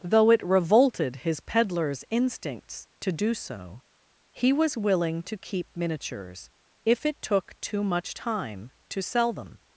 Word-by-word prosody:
Though 220 +5 +6
it 230 - +6
revolted 190 - +4
his 160 +4 -2
peddler's 175 - 0
instincts 245 +3 -3
to 190 - -1
do 210 +7 0
so, 100 - -10 0.5
he 250 +1 +2
was 305 -1 +2
willing 175 -6 +1
to 215 +5 -7
keep 185 -2 -6
miniatures 145 - -6 0.4
if 235 +5 +3
it 300 -1 -1
took 195 -3 0
too 205 -1 -3
much 175 -3 -2
time 125 - -5 0.2
to 195 - -3
sell 235 +4 +1
them. - - -12
195 Hz, 150 wpm, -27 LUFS, 165-230 Hz, 0.5 s, Though